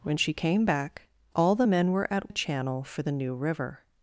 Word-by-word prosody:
When 150 0 -1
she 155 0 +2
came 175 +8 +2
back 145 -7 -1 0.3
all 170 +3 +5
the 250 +4 +3
men 180 -4 +4
were 195 +2 0
at 195 -1 -3
a - - -17
channel 130 -3 -2
for 145 - -8
the 150 -1 -3
new 135 -2 -3
river. 150 +5 -4
160 Hz, 225 wpm, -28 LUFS, 140-185 Hz, 0.3 s, all